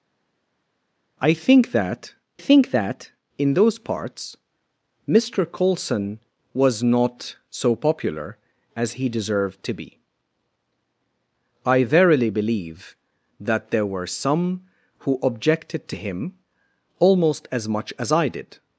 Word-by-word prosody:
I 155 +4 +4
think 255 +9 +5
that - - -3 0.2
think 280 -2 +5
that, 100 - -3 0.3
in 140 -1 +2
those 220 +4 +4
parts, 225 - -8 0.7
Mister 220 -5 +2
Colson 135 - -2 0.3
was 130 -3 +2
not 120 0 0
so 120 -3 0
popular 115 - -3 0.4
as 120 0 -2
he 130 +1 -3
deserved 100 -4 -3
to - - -4
be. - - -14 1.7
I 130 0 +4
verily 155 -5 +5
believe 105 -6 -4 0.4
that 110 +1 -3
there 110 -2 +1
were 95 -2 -6
some 175 - -1 0.4
who 135 -2 -2
objected 155 +6 -1
to - - -7
him 100 - -7 0.6
almost 175 -5 +3
as 115 -4 -3
much 110 +1 -4
as - - -4
I 155 -1 +3
did. - - -13
130 Hz, 115 wpm, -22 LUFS, 110-165 Hz, 1.7 s, think